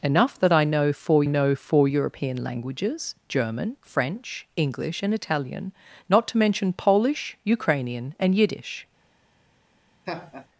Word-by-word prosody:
Enough 165 - +3
that 185 -1 +4
I 155 -2 +6
know 150 -1 +2
four 150 0 +3
know 140 -1 +2
four 145 0 +3
European 140 -2 -2
languages, 135 - -5
German, 130 - -3
French, 195 - -4
English, 160 - -3
and 200 +2 0
Italian, 190 0 -4 0.4
not 215 +5 +5
to 230 - 0
mention 205 -3 +2
Polish, 210 +10 +1
Ukrainian 140 - -1
and 185 0 +3
Yiddish. 215 0 -1
160 Hz, 120 wpm, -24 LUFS, 140-205 Hz, 0.4 s, I